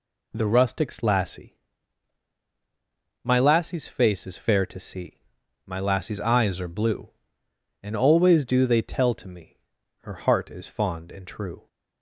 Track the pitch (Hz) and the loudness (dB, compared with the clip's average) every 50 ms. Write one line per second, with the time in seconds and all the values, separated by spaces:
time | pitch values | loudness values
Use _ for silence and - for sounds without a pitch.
0 | _ _ _ _ _ _ - 113 113 104 110 123 127 123 - - 151 - - - | _ _ _ _ _ _ -6 -4 -2 2 4 4 4 2 0 -4 -4 -4 -4 -2
1 | - 107 98 95 90 - - - - - _ _ _ _ _ _ _ _ _ _ | 0 2 2 2 0 -4 -8 -16 -18 -20 _ _ _ _ _ _ _ _ _ _
2 | _ _ _ _ _ _ _ _ _ _ _ _ _ _ _ _ _ _ _ _ | _ _ _ _ _ _ _ _ _ _ _ _ _ _ _ _ _ _ _ _
3 | _ _ _ _ _ 123 123 123 127 143 156 170 165 - - 156 - - - - | _ _ _ _ _ 2 2 4 6 6 4 4 2 -2 -8 -8 -8 -10 0 2
4 | 127 110 101 - - 92 90 - - - 104 98 95 - - 95 - - - 95 | 4 4 4 0 -6 -10 -12 -4 0 2 2 2 2 0 -6 -12 -10 -8 -8 -10
5 | 87 78 _ _ _ _ _ _ _ _ _ _ _ 95 92 95 95 98 98 98 | -10 -10 _ _ _ _ _ _ _ _ _ _ _ -8 -6 -4 0 0 0 0
6 | 92 - 107 101 - 113 120 123 113 101 92 92 90 85 85 104 110 113 101 - | 0 -4 -6 -4 0 2 2 2 2 0 -2 -4 -6 -6 -4 -2 0 0 0 -2
7 | - - _ _ _ _ _ _ _ _ _ _ _ _ _ _ - 104 107 104 | -6 -18 _ _ _ _ _ _ _ _ _ _ _ _ _ _ -10 -6 -2 2
8 | 120 143 160 170 175 185 175 156 135 - 127 127 131 120 120 113 107 - - - | 4 4 4 6 6 4 4 4 2 2 2 2 4 4 2 0 0 -2 -2 0
9 | 131 123 113 - - 95 90 87 87 _ _ _ _ _ _ _ _ _ _ _ | 0 0 0 -2 -8 -14 -14 -16 -18 _ _ _ _ _ _ _ _ _ _ _
10 | _ 107 95 - - - 120 95 - - - 92 - - _ - 107 92 85 82 | _ -12 -12 -4 0 2 2 2 0 -6 -12 -14 -14 -12 _ -2 -2 -2 -2 -4
11 | 82 85 80 82 87 - - - 104 90 82 - _ _ _ _ _ _ _ _ | -10 -12 -14 -14 -14 -14 -10 -8 -8 -8 -8 -12 _ _ _ _ _ _ _ _